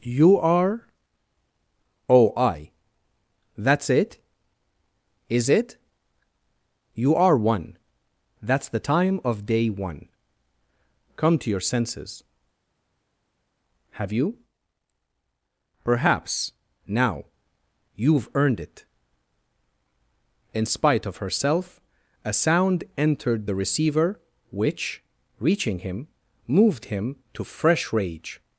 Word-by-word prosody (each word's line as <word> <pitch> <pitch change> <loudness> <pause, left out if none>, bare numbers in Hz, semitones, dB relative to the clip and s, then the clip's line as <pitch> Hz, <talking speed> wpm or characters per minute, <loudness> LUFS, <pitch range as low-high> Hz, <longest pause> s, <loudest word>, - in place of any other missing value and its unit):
You 150 +11 +6
are? 180 +7 +1 1.2
oh 125 -4 +7
I, 85 -12 -1 0.8
that's - - +1
it, - - +1 1.1
is 120 0 +1
it? 235 +12 +2 1.2
you 135 +7 +2
are 175 -2 +5
one, 110 -6 -1 0.6
that's 135 +2 -1
the 115 - -4
time 180 - +1
of 115 -5 -3
day 115 +1 +1
one 95 -7 -8 1.1
Come 160 +1 +3
to 120 - -4
your 100 - -1
senses, 120 +4 -4 1.7
have 100 -1 -7
you?" 160 - -2 1.4
"Perhaps, 120 0 0 0.3
now, - - -1 0.7
you've 130 +1 +1
earned 140 -4 +2
it." - - -15 1.7
In 110 0 -2
spite - - +2
of - - -8
herself 170 +6 -2 0.5
a 105 - -4
sound 175 - +2
entered 120 -8 -1
the 100 - -2
receiver 155 - 0 0.3
which, - - -3 0.4
reaching 110 - 0
him, 95 - -8 0.4
moved 155 - +3
him 115 +4 -5 0.2
to - - -7
fresh 165 +1 +1
rage. 90 -7 -5
125 Hz, 95 wpm, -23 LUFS, 110-165 Hz, 1.7 s, oh